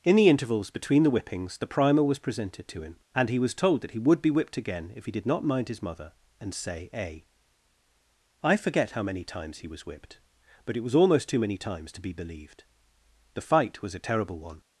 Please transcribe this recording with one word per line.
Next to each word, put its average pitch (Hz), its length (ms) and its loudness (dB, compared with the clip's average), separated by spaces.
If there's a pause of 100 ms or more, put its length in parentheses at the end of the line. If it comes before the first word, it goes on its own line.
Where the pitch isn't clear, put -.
In 180 120 8
the 214 140 10
intervals 117 420 2
between 147 320 4
the 151 80 6
whippings 95 480 -4
the 127 80 -4
primer 147 360 4
was 143 140 0
presented 104 500 -8
to - 140 -12
him, 80 140 -12 (180)
and 127 160 0
he 123 80 0
was 120 160 0
told 175 280 2
that - 100 -10
he 113 80 -8
would 139 200 4
be 156 120 2
whipped 147 260 -2
again 92 380 -8
if 113 100 -16
he 113 60 -6
did 101 160 -6
not 147 160 0
mind 131 240 -2
his 113 160 -10
mother 82 300 -10 (260)
and 101 160 -10
say 87 360 -10
A. 82 320 -10 (1160)
I 175 160 2
forget 156 340 -2
how 113 120 -4
many 95 200 -4
times 80 360 -10
he - 80 -14
was 80 180 -14
whipped; - 340 -16 (460)
but 120 100 -6
it 117 80 -4
was 123 120 -2
almost 165 340 6
too 135 80 0
many 104 220 0
times 82 320 -8
to 95 100 -16
be 92 120 -6
believed. 82 500 -14 (720)
The 101 100 -8
fight - 380 0
was 95 100 -8
a 90 60 -12
terrible 104 400 -4
one. 80 240 -16 (160)